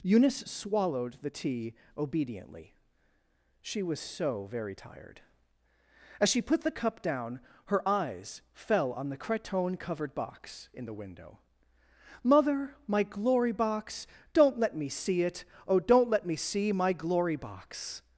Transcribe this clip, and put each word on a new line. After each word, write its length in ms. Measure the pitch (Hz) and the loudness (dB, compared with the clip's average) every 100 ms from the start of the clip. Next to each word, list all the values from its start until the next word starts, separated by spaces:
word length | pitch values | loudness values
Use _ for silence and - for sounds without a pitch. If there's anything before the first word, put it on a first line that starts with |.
Eunice 360 | 185 220 269 - - | 6 6 6 2 -10
swallowed 680 | - 202 208 185 131 123 120 | -4 4 6 6 0 -4 -6
the 80 | 143 | -8
tea 460 | - 156 123 117 - - - | -4 -4 -2 -6 -10 -16 -6
obediently, 760 | 147 160 127 101 - 87 80 _ _ _ _ _ _ _ _ _ | -2 0 -2 -6 -12 -16 -18 _ _ _ _ _ _ _ _ _
she 200 | - 214 | -8 -4
was 160 | 180 147 | -2 -4
so 480 | - - 156 110 98 | -8 -4 -2 -2 -6
very 240 | 117 104 | -6 -6
tired. 480 | 95 - - - - - _ _ _ _ _ _ _ - - | -8 -14 -16 -18 -20 -20 _ _ _ _ _ _ _ -20 2
As 100 | 208 | 2
she 120 | 247 | 2
put 220 | - 330 | 2 0
the 80 | - | 0
cup 320 | - 226 - | -2 -4 -2
down 360 | 175 135 117 127 - - | -4 -4 -4 -8 -14 -20
her 220 | - 196 | -4 -2
eyes 560 | 196 202 147 90 98 - _ | 2 0 0 -6 -12 -16 _
fell 400 | - - 208 131 | -20 0 2 2
on 160 | 123 139 | -4 -6
the 80 | 135 | -8
cretonne 600 | - 220 - 190 180 185 | -4 -4 -2 -2 -2 -4
covered 380 | - 151 147 | -6 -6 -4
box 540 | 139 120 - - - - | -4 -6 -8 -18 -18 -16
in 120 | - | -12
the 80 | 117 | -10
window. 460 | 104 98 85 82 92 _ _ _ _ _ _ - - | -10 -12 -14 -18 -20 _ _ _ _ _ _ -20 -4
'Mother, 520 | 240 294 285 277 277 - - | 4 6 6 -2 -4 -12 -2
my 160 | 208 | 0
Glory 480 | 208 208 226 254 240 | 0 -2 2 2 2
Box! 560 | 220 220 214 - - - - - | 0 -2 -2 -8 -14 -16 -20 -2
Don't 240 | 330 285 247 | 6 6 6
let 180 | 226 | -2
me 140 | 156 143 | 0 -6
see 340 | - - 180 | -4 -2 0
it! 220 | 175 - - - - | 0 -4 -18 -18 2
Oh, 120 | 185 | 2
don't 300 | - 247 240 | 6 6 6
let 160 | 214 | 0
me 120 | 175 160 | 0 -4
see 340 | - 202 208 | -2 0 0
my 220 | 190 185 | 2 0
Glory 420 | 165 160 175 175 | 0 0 0 0
Box!' 680 | 147 117 92 - - - - _ | -2 -8 -14 -16 -14 -14 -14 _